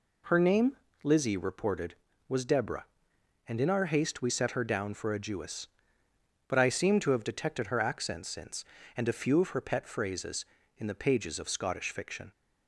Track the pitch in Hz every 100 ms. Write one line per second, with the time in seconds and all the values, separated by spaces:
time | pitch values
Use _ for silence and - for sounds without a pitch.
0 | _ _ - 175 175 208 247 - _ _
1 | 143 156 123 98 92 - 110 87 85 -
2 | _ _ _ 131 127 143 98 76 - _
3 | _ _ _ _ - 117 151 196 180 151
4 | 156 - 123 - 123 127 113 101 101 101
5 | 110 104 104 95 78 - - _ _ _
6 | _ _ _ _ _ 131 127 - 180 208
7 | - 127 117 - 156 - 113 120 110 -
8 | - 85 90 - - - - - - -
9 | 117 117 120 151 185 131 - 127 - -
10 | 101 90 - - - _ _ _ 107 95
11 | 143 127 87 78 80 - 95 87 - -
12 | - - - _ _ _